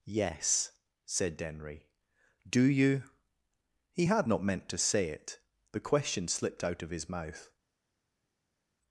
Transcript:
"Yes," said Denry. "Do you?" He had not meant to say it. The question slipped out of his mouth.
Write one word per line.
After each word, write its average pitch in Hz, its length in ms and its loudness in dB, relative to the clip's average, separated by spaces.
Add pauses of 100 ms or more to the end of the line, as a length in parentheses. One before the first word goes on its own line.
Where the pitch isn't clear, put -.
"Yes," 101 640 0 (340)
said 85 320 -2
Denry. 78 540 -10 (580)
"Do 123 160 4
you?" 135 400 4 (880)
He 175 140 2
had 185 240 4
not 95 180 2
meant 95 240 0
to 90 100 -4
say 95 300 2
it. - 300 -10 (340)
The 107 80 -2
question 110 480 0
slipped - 340 -4
out 87 200 -2
of 80 80 -10
his 82 180 -6
mouth. 82 440 -10 (1400)